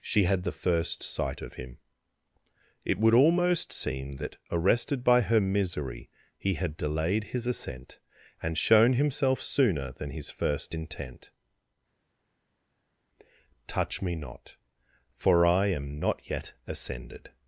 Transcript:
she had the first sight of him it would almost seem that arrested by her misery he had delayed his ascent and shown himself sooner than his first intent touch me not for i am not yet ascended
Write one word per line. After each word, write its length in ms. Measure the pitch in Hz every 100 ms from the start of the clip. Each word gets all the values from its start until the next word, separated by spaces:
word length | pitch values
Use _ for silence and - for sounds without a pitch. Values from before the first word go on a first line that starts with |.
she 220 | - 107
had 200 | 92 92
the 80 | 90
first 520 | - 90 85 80 -
sight 400 | - - 69 -
of 100 | 60
him 240 | - 64 62 _ _ _ _ _ _ _ _ _ _
it 160 | - 92
would 140 | 113
almost 580 | 117 147 175 180 175 -
seem 420 | - 87 67 67
that 240 | 69 71 - _
arrested 520 | 85 90 120 - 135
by 180 | 123 123
her 180 | 98 113
misery 720 | 95 101 92 - 67 58 55 _ _ _
he 160 | 98
had 240 | 80 90 76
delayed 460 | 76 76 82 107
his 220 | 104 127 117
ascent 520 | - - 62 64 - _ _ - _
and 140 | 82 80
shown 380 | - 110 120
himself 480 | 127 147 - 135 131
sooner 500 | - - 123 78 65
than 180 | - 73
his 200 | 73 71
first 440 | - 80 73 -
intent 580 | 80 78 - 65 62 - _ _ _ _ _ _ _ _ _ _ _ _ _ _ _ _ _ _ _ - _ _ _ -
touch 340 | - 85 -
me 120 | 92
not 440 | 85 67 53 - - _ _ _ _ _
for 360 | - 98 87 85
i 220 | 90 101
am 300 | 78 71 73
not 320 | 92 - -
yet 220 | 73 - _ -
ascended 640 | 78 - 62 64 - - _